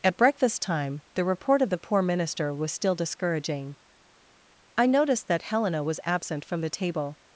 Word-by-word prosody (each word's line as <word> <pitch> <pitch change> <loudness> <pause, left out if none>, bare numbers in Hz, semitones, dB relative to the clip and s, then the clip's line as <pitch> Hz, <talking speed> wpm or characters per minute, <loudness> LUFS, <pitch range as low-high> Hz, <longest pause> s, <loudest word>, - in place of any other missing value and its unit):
At 185 -1 +4
breakfast 255 -1 +4
time, 145 -5 -3
the 185 - 0
report 190 +10 +2
of 265 - +3
the 180 - 0
poor 195 +3 +1
Minister 170 -5 -1
was 155 +1 -3
still 190 -2 +1
discouraging. 155 -5 -3 1.0
I 240 +1 +5
noticed 270 -2 +3
that 170 -1 +1
Helena 205 -8 0
was 160 +1 -2
absent 170 -4 -2
from 170 0 -4
the 160 -1 -3
table. 155 -5 -3
175 Hz, 170 wpm, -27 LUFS, 155-200 Hz, 1.0 s, I